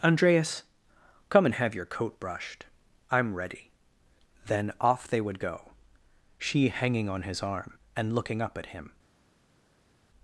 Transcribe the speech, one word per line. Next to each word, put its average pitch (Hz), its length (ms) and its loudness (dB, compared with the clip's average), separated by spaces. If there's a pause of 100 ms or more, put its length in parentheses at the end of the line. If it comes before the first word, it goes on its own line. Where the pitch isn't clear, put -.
"Andreas, 165 600 4 (640)
come 196 160 8
and 117 100 2
have 117 200 -2
your 90 100 -8
coat - 340 -6
brushed. - 460 -10 (440)
I'm 120 260 2
ready." 90 360 -8 (760)
Then 104 260 0 (100)
off 123 260 2
they 117 140 0
would 101 200 -6
go, - 340 -8 (640)
she 139 320 2
hanging 113 400 0
on 95 140 -4
his 92 200 -6
arm, 98 360 -6 (160)
and 113 200 -2
looking 113 260 -2
up 110 160 -6
at 82 100 -10
him. - 260 -14 (1300)